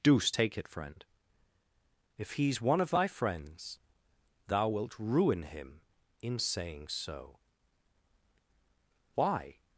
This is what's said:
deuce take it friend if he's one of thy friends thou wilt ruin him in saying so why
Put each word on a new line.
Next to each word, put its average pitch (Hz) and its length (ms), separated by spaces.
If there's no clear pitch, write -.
deuce 143 280
take - 280
it - 120
friend 76 360
if - 160
he's 143 280
one 139 200
of 175 100
thy 180 160
friends 82 720
thou 104 220
wilt 107 300
ruin 113 440
him 73 380
in 120 160
saying 80 500
so 69 500
why 127 440